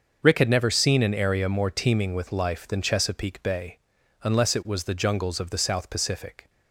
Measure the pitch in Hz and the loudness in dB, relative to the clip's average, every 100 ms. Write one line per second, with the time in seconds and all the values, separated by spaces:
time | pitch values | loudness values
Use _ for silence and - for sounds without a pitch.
0 | _ _ 151 160 120 123 117 - 139 139 | _ _ 4 6 4 4 2 2 4 4
1 | 107 104 98 95 95 101 98 - 131 110 | 2 2 0 2 0 0 0 0 0 2
2 | 95 90 87 98 90 82 - 98 - 101 | 0 -4 -4 -2 -2 -4 -6 -4 -2 0
3 | - 95 101 - 98 92 87 - _ _ | -2 -4 -8 -6 -6 -4 -8 -18 _ _
4 | _ _ 113 113 120 110 107 98 - 90 | _ _ 0 2 2 -2 -4 -6 -4 -2
5 | 110 104 92 87 90 101 - 92 - - | 0 0 -4 -6 -6 -4 -2 -4 -6 -6
6 | - 95 - - _ _ _ | -6 -6 -10 -18 _ _ _